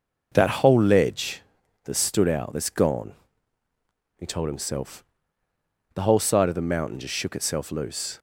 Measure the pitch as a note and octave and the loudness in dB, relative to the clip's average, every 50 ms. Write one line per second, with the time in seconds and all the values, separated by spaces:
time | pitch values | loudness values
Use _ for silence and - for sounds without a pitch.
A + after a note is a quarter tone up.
0 | _ _ _ _ _ _ _ G#2 F#2+ F#2+ - - - C3+ C3 A#2 G#2+ G2+ G2+ F#2+ | _ _ _ _ _ _ _ 2 2 2 2 4 6 6 6 6 6 6 6 6
1 | D#2 B1 G#1 - - - - - _ _ _ _ _ _ _ _ _ C#2+ C#2 - | 4 2 -2 -6 -8 -8 -10 -14 _ _ _ _ _ _ _ _ _ -6 -4 -4
2 | - - - G#2+ F#2+ F2 E2 D2 A#1+ - - D2 - - _ - G2 D#2 C2+ A#1 | -4 -2 0 2 2 2 0 -2 -4 -6 -8 -6 -6 -6 _ 2 2 2 2 -4
3 | G#1+ G#1+ - _ _ _ _ _ _ _ _ _ _ _ _ _ _ _ _ _ | -8 -12 -18 _ _ _ _ _ _ _ _ _ _ _ _ _ _ _ _ _
4 | _ _ _ _ F2 - - E2+ D#2+ D2+ C#2+ C#2 - - D#2 C#2 C2 - - - | _ _ _ _ -14 -8 -6 -6 -4 -6 -6 -8 -8 -6 -6 -6 -6 -8 -14 -20
5 | _ _ _ _ _ _ _ _ _ _ _ _ _ _ _ _ _ _ _ F#2+ | _ _ _ _ _ _ _ _ _ _ _ _ _ _ _ _ _ _ _ -2
6 | F#2 G#2+ A2 G#2 - - - G2+ F#2+ F2 E2 F2 E2+ E2+ F2 E2 D#2 A1+ A#1 C2+ | 2 4 4 4 4 2 2 2 2 2 0 -2 -2 -2 -2 -2 -2 -6 -8 -12
7 | B1+ C2+ - - - F#2 - - - - - D2+ D2 - D2+ D#2 C#2+ A#1+ - - | -10 -10 -8 -8 -8 -8 -8 -6 -6 -4 -4 -6 -6 -6 -8 -8 -8 -6 -8 -10
8 | - - - - | -10 -10 -10 -12